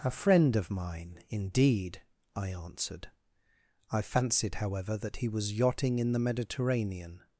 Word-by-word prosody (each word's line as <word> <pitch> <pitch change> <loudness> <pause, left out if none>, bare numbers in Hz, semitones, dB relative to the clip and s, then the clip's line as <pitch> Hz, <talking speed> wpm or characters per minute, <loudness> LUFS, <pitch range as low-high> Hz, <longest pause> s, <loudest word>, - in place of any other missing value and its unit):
"A 130 - +1
friend 165 - +5
of 100 -5 -1
mine, 85 -2 -8
indeed," 105 -1 +2 0.3
I 100 -1 -4
answered. 90 -2 -7 0.8
"I 110 - 0
fancied, 120 -1 +1
however, 100 +1 -3
that 105 -2 -7
he 120 - -2
was 105 -1 -3
yachting 125 0 +2
in 120 0 +1
the 120 - +1
Mediterranean?" 115 -7 -2
110 Hz, 140 wpm, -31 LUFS, 95-125 Hz, 0.8 s, friend